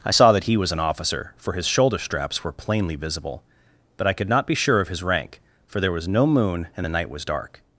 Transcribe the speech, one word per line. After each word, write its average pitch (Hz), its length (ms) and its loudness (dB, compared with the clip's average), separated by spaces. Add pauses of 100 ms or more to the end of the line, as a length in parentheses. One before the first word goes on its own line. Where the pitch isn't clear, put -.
I 107 80 -2
saw 113 240 8
that 98 120 2
he 113 120 2
was 90 160 0
an 80 60 -2
officer, 78 580 -4
for - 160 -6
his 87 140 -4
shoulder 127 320 2
straps - 440 -6
were 80 100 -6
plainly 101 420 -4
visible, 73 480 -8 (540)
but 98 100 0
I 98 60 2
could 98 160 -4
not 127 180 2
be 160 80 -2
sure 117 260 2
of 92 80 -2
his 87 140 -8
rank, 90 380 -2 (260)
for 101 140 -4
there 92 120 2
was 82 160 -4
no 117 180 4
moon, 98 480 0
and 90 120 -6
the 85 40 -4
night 80 220 -4
was 73 140 -12
dark. - 380 -8 (160)